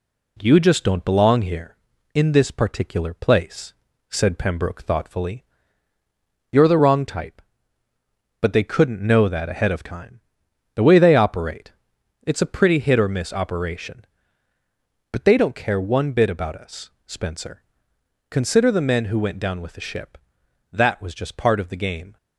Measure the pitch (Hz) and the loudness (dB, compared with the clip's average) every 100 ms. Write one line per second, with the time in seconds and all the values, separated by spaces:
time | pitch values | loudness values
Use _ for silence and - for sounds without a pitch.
0 | _ _ _ _ 107 165 165 - - 92 | _ _ _ _ 4 6 6 2 -2 -2
1 | 95 98 107 120 92 82 82 _ _ _ | 0 2 4 2 -2 -8 -12 _ _ _
2 | _ 147 156 143 131 - 110 - 92 92 | _ -2 2 2 0 -2 -4 -2 -6 -4
3 | 82 - - 110 - - - _ _ _ | -6 -6 2 2 0 -18 -20 _ _ _
4 | _ - 101 85 98 87 85 - - 80 | _ -2 -2 -2 -6 -4 -6 -6 -4 -4
5 | - 90 90 120 _ _ _ _ _ _ | -4 -8 -8 -10 _ _ _ _ _ _
6 | _ _ _ _ _ 127 156 165 143 139 | _ _ _ _ _ 4 4 6 4 2
7 | 135 90 80 _ _ _ _ _ _ _ | -2 -10 -12 _ _ _ _ _ _ _
8 | _ _ _ _ 110 107 104 - 147 101 | _ _ _ _ 0 0 0 0 0 0
9 | 104 113 101 85 82 - 104 87 - 87 | 2 4 4 -2 -8 -4 -2 -2 -8 -16
10 | - - _ _ _ _ _ - 120 175 | -18 -20 _ _ _ _ _ 0 6 8
11 | 175 139 104 90 82 - - _ _ _ | 8 6 2 -2 -8 -10 -20 _ _ _
12 | _ _ - 147 165 - 190 160 127 123 | _ _ -8 -4 -4 0 2 2 2 2
13 | 101 98 87 95 95 87 87 82 - - | 2 -2 -6 -6 -6 -6 -6 -8 -14 -18
14 | _ _ _ _ _ _ _ _ _ _ | _ _ _ _ _ _ _ _ _ _
15 | _ - - 240 190 - - 98 95 127 | _ 0 2 4 2 -4 -4 -4 0 -2
16 | 147 120 110 85 78 76 - - - _ | 0 0 0 -2 -8 -10 -18 -20 -20 _
17 | _ - 87 80 - - _ _ _ _ | _ -10 -10 -10 -16 -18 _ _ _ _
18 | _ _ _ 139 123 226 247 196 135 123 | _ _ _ -4 2 2 2 0 0 0
19 | 110 110 104 95 98 90 85 - - - | 0 -2 -2 -4 -6 -6 -10 -14 -12 -12
20 | - - _ _ _ _ _ 95 120 - | -14 -20 _ _ _ _ _ 0 0 0
21 | 92 - 95 - 120 107 90 92 98 85 | -12 -10 -12 -2 -2 0 -4 -6 -6 -6
22 | 92 _ _ | -14 _ _